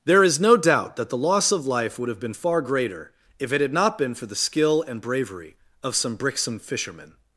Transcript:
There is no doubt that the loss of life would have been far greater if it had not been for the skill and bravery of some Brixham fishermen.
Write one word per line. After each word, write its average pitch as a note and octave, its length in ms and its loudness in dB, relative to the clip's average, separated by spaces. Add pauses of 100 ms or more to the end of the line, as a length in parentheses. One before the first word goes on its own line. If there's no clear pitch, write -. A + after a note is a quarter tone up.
There F#3+ 200 6
is D#3 160 2
no A3 180 6
doubt D3+ 380 2
that A#2 140 -4
the C3 80 -2
loss F3+ 340 2
of D#3+ 160 0
life A#2+ 320 -2
would B2 100 -4
have G#2+ 100 -6
been A2+ 140 -8
far E3+ 320 -2
greater A#2 500 -4 (280)
if C3 120 -4
it C#3+ 80 0
had C#3 120 0
not G3+ 260 2
been B2+ 160 -2
for A#2 120 -10
the G2+ 100 -12
skill D#3 500 2
and A#2 140 -8
bravery G2+ 560 -6 (260)
of B2+ 140 -4
some A#2+ 180 -2
Brixham B2 460 -4
fishermen. D#2+ 540 -10 (220)